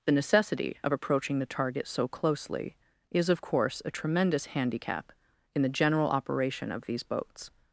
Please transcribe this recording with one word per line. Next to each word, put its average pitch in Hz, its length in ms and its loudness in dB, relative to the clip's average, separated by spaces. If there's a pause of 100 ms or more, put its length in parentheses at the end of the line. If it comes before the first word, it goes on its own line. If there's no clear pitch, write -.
The 156 40 4
necessity 147 720 2
of 143 100 2
approaching 139 480 0
the 131 60 -2
target 131 400 -4
so 127 220 -2
closely - 720 -2 (320)
is, 175 180 2
of 175 140 2
course, - 420 0
a - 60 -6
tremendous 165 560 0
handicap 117 680 -4 (420)
in 143 80 2
the 131 60 4
general 151 400 2
operation 135 640 -2
of - 140 -6
these 120 180 -4
boats. - 480 -6 (220)